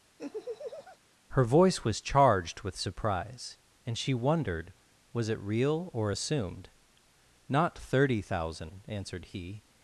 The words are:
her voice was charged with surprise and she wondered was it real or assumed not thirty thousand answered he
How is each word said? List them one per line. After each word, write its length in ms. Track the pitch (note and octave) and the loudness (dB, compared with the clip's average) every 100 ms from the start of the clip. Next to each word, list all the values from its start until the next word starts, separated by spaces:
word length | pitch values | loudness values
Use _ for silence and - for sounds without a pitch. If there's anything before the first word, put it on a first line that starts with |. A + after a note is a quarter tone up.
| _ _ C#4+ G#4+ B4 A4+ C#5 D5+ F#5+ F5 _ _ _ | _ _ -10 -8 -8 -8 -10 -12 -16 -20 _ _ _
her 140 | - | 0
voice 400 | A#2 D3 F#3 - | 4 6 6 4
was 160 | A#2 - | -2 -4
charged 600 | - C#3 C3+ G2 E2 - | 2 6 6 6 0 -8
with 140 | G2 | -8
surprise 800 | - G#2+ - A2 F#2 - B2 - - _ _ - | -6 -8 -4 -4 -2 -6 -12 -16 -16 _ _ -8
and 100 | A2+ | -4
she 160 | - | -2
wondered 600 | B2+ B2 E3 G#2+ E2 F2 - _ _ _ | 0 2 2 0 -4 -6 -18 _ _ _
was 160 | A#2+ A2 | -4 -2
it 100 | A2 | -2
real 500 | G2 A2+ C3+ D#3+ F3+ | -2 0 2 0 -4
or 180 | A#2+ G#2+ | -2 -2
assumed 600 | G2 - D3+ F2+ G2 - _ _ _ _ _ _ _ - | -2 -2 -2 -2 -6 -16 _ _ _ _ _ _ _ 0
not 300 | C3+ E3+ - | 2 2 -2
thirty 420 | - B2+ C#3 A2 | 0 4 4 2
thousand 640 | - F#2 E2 D#2 D#2+ F#2+ - | 0 -2 -2 -6 -12 -14 -10
answered 380 | G#2 F#2+ F2+ E2 | -8 -8 -10 -10
he 360 | G2+ F2 G#2 _ _ | -10 -10 -12 _ _